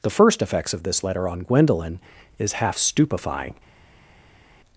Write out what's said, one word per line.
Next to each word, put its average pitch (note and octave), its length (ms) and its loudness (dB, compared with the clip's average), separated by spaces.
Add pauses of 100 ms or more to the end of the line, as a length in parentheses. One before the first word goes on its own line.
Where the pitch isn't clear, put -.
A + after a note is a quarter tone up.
The G#2+ 60 0
first - 320 4
effects F#2 320 -4
of F2 100 -8
this F2+ 200 -4
letter F#2 240 -4
on F2 140 -6
Gwendolen F2+ 580 2 (400)
is G#2 140 -4
half G#2 260 -4
stupefying. D2 800 -2 (1200)